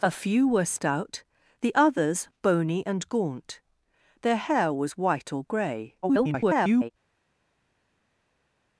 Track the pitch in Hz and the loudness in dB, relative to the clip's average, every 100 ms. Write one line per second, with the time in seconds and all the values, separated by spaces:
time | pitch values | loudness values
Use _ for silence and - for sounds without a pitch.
0 | 190 - 196 226 269 220 175 - 156 143 | 0 -2 0 2 4 2 0 -2 -2 -2
1 | - - _ _ _ _ 240 - 302 220 | -6 -14 _ _ _ _ 0 4 4 4
2 | 151 175 - _ 196 170 160 175 190 190 | 0 -2 -6 _ 2 2 2 -2 -2 -6
3 | - 240 170 123 - - _ _ _ _ | -4 -4 -4 -6 -14 -20 _ _ _ _
4 | _ _ 233 226 - 285 170 139 143 - | _ _ -2 -2 0 0 0 0 -4 -2
5 | 185 143 - 139 135 220 180 113 110 _ | 0 0 -4 -8 -4 -4 -2 -6 -10 _
6 | 190 269 247 139 208 285 190 240 233 _ | 0 2 2 0 2 2 2 2 0 _
7 | _ _ _ _ _ _ _ _ _ _ | _ _ _ _ _ _ _ _ _ _
8 | _ _ _ _ _ _ _ | _ _ _ _ _ _ _